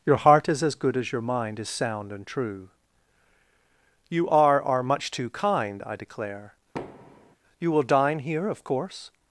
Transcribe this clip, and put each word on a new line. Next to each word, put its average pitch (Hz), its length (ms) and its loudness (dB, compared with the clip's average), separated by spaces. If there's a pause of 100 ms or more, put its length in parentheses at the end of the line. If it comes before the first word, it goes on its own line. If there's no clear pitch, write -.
"Your 143 120 6
heart 147 320 6
is 151 140 0
as 147 120 0
good 127 220 0
as 120 140 -4
your 123 100 -4
mind 113 380 -4
is 107 100 -8
sound 107 420 -4
and 101 140 -12
true." 98 440 -6 (1400)
"You 170 200 0
are 147 300 6
are 131 220 0
much 135 300 -2
too 123 180 -6
kind, 113 560 -2
I 107 100 -8
declare. 104 600 -10 (1040)
You 170 120 -2
will 151 100 4
dine 143 380 2
here, 160 280 -6
of - 160 -8
course?" - 460 -6 (220)